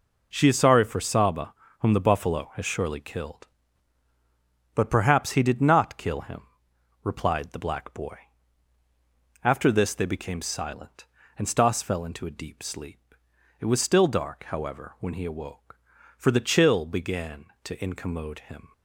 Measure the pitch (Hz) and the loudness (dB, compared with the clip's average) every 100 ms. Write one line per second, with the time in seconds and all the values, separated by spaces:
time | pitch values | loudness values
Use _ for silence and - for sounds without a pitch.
0 | _ _ _ - 147 127 135 127 107 92 | _ _ _ 2 4 6 6 6 4 -2
1 | - 113 101 78 73 _ _ _ 113 104 | 0 2 2 0 -10 _ _ _ 2 4
2 | 101 101 92 80 69 - - - 85 73 | 4 2 2 -4 -6 -10 -8 -4 -4 -6
3 | - 90 76 - - _ _ _ _ _ | -10 -10 -10 -14 -20 _ _ _ _ _
4 | _ _ _ _ _ _ _ - 104 117 | _ _ _ _ _ _ _ -2 2 2
5 | 104 147 - - 123 127 143 160 107 - | 4 2 2 0 2 2 4 4 2 -6
6 | - 71 - - - _ _ _ _ _ | -6 -6 -8 -16 -18 _ _ _ _ _
7 | 101 - 92 78 73 85 85 71 - - | -8 -2 0 0 -4 -8 -6 -6 -8 -12
8 | 71 - _ _ _ _ _ _ _ _ | -12 -14 _ _ _ _ _ _ _ _
9 | _ _ _ _ 120 131 143 107 101 - | _ _ _ _ 0 2 4 4 2 0
10 | 92 95 - 87 - - 76 73 78 _ | -4 -4 -6 -8 -8 -8 -8 -10 -18 _
11 | _ _ _ - 104 - 117 113 - 90 | _ _ _ -8 -4 2 2 2 -4 -6
12 | 85 85 87 73 78 - - 80 73 - | -6 -10 -12 -10 -14 -12 -14 -12 -14 -18
13 | _ _ _ _ _ _ 113 123 - 185 | _ _ _ _ _ _ -2 0 4 4
14 | 180 101 73 - - 78 73 69 76 _ | 4 2 -4 -12 -10 -6 -6 -10 -18 _
15 | 92 85 87 78 73 - _ - _ _ | -8 -6 -8 -8 -12 -16 _ -20 _ _
16 | - _ 135 120 - - 160 101 80 90 | -20 _ 0 2 0 4 4 4 0 -6
17 | 85 90 82 71 71 _ - 90 95 87 | -4 -6 -8 -14 -20 _ -14 -8 -8 -6
18 | 92 82 78 76 - - - _ | -6 -6 -8 -12 -16 -20 -20 _